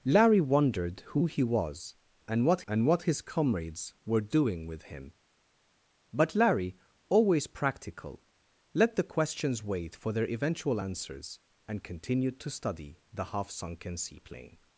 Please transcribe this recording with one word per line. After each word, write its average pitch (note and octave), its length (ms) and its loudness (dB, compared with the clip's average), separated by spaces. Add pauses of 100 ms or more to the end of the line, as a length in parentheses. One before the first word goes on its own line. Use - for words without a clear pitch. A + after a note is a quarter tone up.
Larry G3+ 380 6
wondered C3 680 2
who F3 200 2
he D3 160 0
was G2 520 -2 (320)
and A2+ 180 2
what F3+ 220 4
and G#2+ 180 2
what E3+ 160 4
his - 200 -2
comrades F2 720 -2 (120)
were A2 160 2
doing G#2 440 0
with D#2+ 180 -10
him; C2+ 300 -14 (960)
but D3+ 220 2
Larry, C#3 420 2 (340)
always F#3+ 360 6
practical, - 760 -6 (520)
let A3+ 220 4
the F3 80 0
questions C#3 580 -2
wait F#2 320 -4
for - 180 -6
their A2 160 0
eventual B2+ 520 -2
answers F#2 600 -8 (280)
and G#2+ 160 -6
continued B2+ 560 -4
to - 100 -10
study D#2+ 520 -8 (120)
the G2 120 -6
half G2+ 260 -6
sunken E2+ 460 -10
seaplane. - 640 -14 (180)